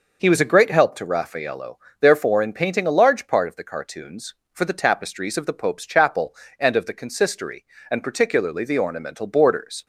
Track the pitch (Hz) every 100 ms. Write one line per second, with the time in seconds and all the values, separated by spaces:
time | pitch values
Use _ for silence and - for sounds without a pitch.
0 | _ _ 185 156 131 185 226 160 139 -
1 | 87 87 82 82 73 65 62 - _ _
2 | 143 151 117 104 107 104 180 185 175 151
3 | 254 262 - 104 85 - - 76 69 -
4 | 71 95 - _ _ - 180 185 127 101
5 | - - 95 165 151 147 98 87 - 165
6 | 151 - 78 - - _ 139 117 107 -
7 | 123 - 190 - 80 62 _ - - 120
8 | 131 - 233 139 87 80 123 143 90 82
9 | 73 80 107 143 143 92 - -